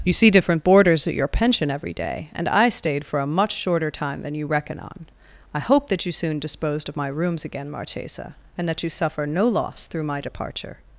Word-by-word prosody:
"You 180 - +3
see 225 +5 +9
different 175 -5 +5
boarders 180 -5 +7
at - - -1
your 135 - 0
pension 225 -6 +2
every 140 +4 -5
day 150 - -7
and 170 - -3
I 230 +4 +5
stayed 150 -8 -1
for 145 - -3
a 140 - -2
much 200 +8 +1
shorter 170 -6 -1
time 140 -2 -6
than 145 0 -7
you 150 -1 -5
reckon 150 0 -2
on. 180 -4 -15 0.5
I 150 - -2
hope 280 - +3
that 190 -3 -1
you 175 - -3
soon 160 -2 -2
disposed 150 0 -3
of 145 - -11
my 145 -2 -3
rooms 165 +3 -2
again, 140 +1 -9
marchesa, 150 - -8 0.2
and 175 -1 -3
that 165 +1 -3
you 165 - -2
suffer 155 -2 -1
no 180 +10 +1
loss 220 - -2
through 160 -2 -6
my 145 -1 -4
departure?" - - -9
160 Hz, 225 wpm, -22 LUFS, 150-180 Hz, 0.5 s, see